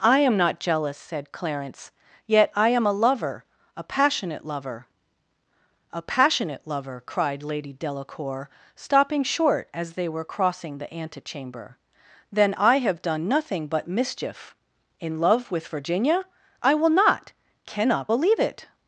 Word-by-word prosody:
"I 255 +6 +6
am 260 -6 +4
not 175 -3 +2
jealous," 155 -5 -1
said 150 -2 -9
Clarence, 145 -5 -7 0.3
"yet 215 -1 +5
I 215 +2 +5
am 240 -3 +3
a 200 -1 +1
lover 240 +5 +1 0.3
a - - -8
passionate 275 - 0
lover." 135 -5 -8 1.1
"A 170 - -5
passionate 230 - +2
lover!" 135 -5 -7
cried 140 0 -2
Lady 150 -1 -6
Delacour, 140 -1 -7 0.3
stopping 280 +1 +3
short 300 +3 +1
as 170 0 -6
they 175 -1 -3
were 160 0 -6
crossing 180 -6 -2
the 145 - -10
antechamber: 150 -6 -10 0.5
"then 205 -1 +3
I 240 +6 +5
have 190 -10 -1
done 160 0 -2
nothing 215 - -1
but 155 +1 -3
mischief. 235 +9 -4 0.4
In 160 -2 -6
love 215 +7 +3
with 165 -2 -3
Virginia? 195 - 0 0.4
I 270 +3 +6
will 315 +2 +3
not 380 +6 +4 0.3
cannot 215 +2 0
believe 320 - +3
it." - - -2
175 Hz, 145 wpm, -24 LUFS, 150-245 Hz, 1.1 s, I